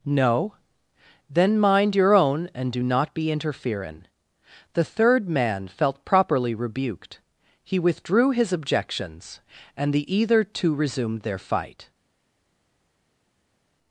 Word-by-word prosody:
No? 140 - +1 0.7
Then 185 +8 +3
mind 200 0 +4
your 195 +1 +6
own 165 -1 +3
and 130 -1 -5
do 125 0 -2
not 125 +4 0
be 160 0 -2
interferin'." 120 - -5 0.7
The 170 - +1
third 230 0 +2
man 115 - -1
felt 135 +9 -3
properly 130 -11 +2
rebuked. 120 -2 -6 0.4
He 190 - -2
withdrew 190 - +2
his 235 -7 0
objections 100 - -4 0.4
and 145 +1 -1
the 145 +5 -2
either 225 +2 +3
two 180 -5 -2
resumed 125 -7 -3
their 100 -4 -5
fight. - - -6
145 Hz, 115 wpm, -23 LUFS, 125-190 Hz, 0.7 s, your